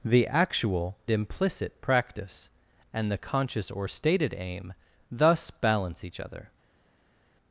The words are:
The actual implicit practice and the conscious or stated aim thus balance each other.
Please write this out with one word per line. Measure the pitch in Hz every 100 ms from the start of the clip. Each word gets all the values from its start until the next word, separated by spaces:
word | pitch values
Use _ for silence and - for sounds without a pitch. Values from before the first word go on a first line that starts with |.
The | 110 123
actual | - 139 180 - 107 90 87 - -
implicit | 110 104 - 190 - 92 _
practice | - 127 - 104 98 - - _ _ _ _
and | 117 107
the | 101
conscious | - 135 135 113 -
or | 98 98
stated | - 151 180 131 92
aim | 92 90 95 - _ _ _
thus | 120 156 165 -
balance | - 113 107 92 -
each | 90 -
other. | - - - _ _ _ _ _ _ _ _ _ _